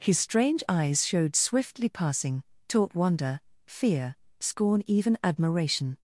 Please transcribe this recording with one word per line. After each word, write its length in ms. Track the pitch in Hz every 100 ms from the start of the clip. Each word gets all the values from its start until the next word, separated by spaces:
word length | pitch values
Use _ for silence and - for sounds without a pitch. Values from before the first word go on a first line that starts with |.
His 160 | - 175
strange 460 | - 226 262 311 -
eyes 380 | 175 147 143
showed 300 | - 180 160
swiftly 520 | - - 254 254 - 233
passing 540 | - 160 135 139 131 - - -
taught 280 | 233 202
wonder, 440 | 170 180 165 135 135 - - -
fear, 480 | - 247 151 127 - - _
scorn 420 | - - 208 208 202
even 280 | 208 220 226
admiration. 760 | 180 160 165 175 151 - 131 131 _ _